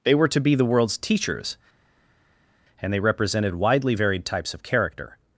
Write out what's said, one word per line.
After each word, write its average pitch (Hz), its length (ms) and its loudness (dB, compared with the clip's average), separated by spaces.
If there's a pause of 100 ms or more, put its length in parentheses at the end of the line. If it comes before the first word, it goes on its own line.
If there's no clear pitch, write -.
They 135 120 4
were 156 140 4
to 147 120 0
be 147 140 4
the 131 100 2
world's 117 320 2
teachers, - 600 -4 (1200)
and 95 100 -4
they 101 100 0
represented 104 540 0
widely 123 400 2
varied 98 340 0
types - 280 -6
of - 80 -16
character. 98 560 -4 (200)